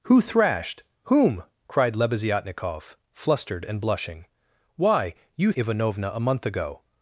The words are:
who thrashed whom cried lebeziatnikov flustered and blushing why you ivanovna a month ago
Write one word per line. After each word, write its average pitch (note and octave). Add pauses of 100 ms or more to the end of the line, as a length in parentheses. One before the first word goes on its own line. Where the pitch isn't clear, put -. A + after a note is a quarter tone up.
who B3+
thrashed F3+ (240)
whom G3+ (240)
cried B2
lebeziatnikov G2+ (160)
flustered G2+
and G#2
blushing F2+ (540)
why D#3+ (220)
you G3+
ivanovna G#2+
a A#2
month B2+
ago E2+ (200)